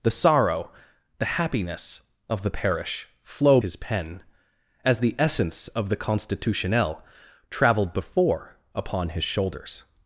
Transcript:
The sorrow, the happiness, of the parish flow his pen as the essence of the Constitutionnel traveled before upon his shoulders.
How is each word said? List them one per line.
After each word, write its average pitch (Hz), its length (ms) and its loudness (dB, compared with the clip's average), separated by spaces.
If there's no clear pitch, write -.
The - 80 4
sorrow, 113 600 2
the - 180 -2
happiness, 98 640 -4
of 98 160 -4
the 101 80 -2
parish - 580 -4
flow 139 380 4
his 98 160 -6
pen 87 480 -6
as 127 140 4
the 117 180 2
essence 123 520 0
of 104 200 -4
the 101 80 0
Constitutionnel 104 1080 -2
traveled 107 420 2
before - 640 0
upon 90 360 -4
his 82 140 -4
shoulders. - 600 -4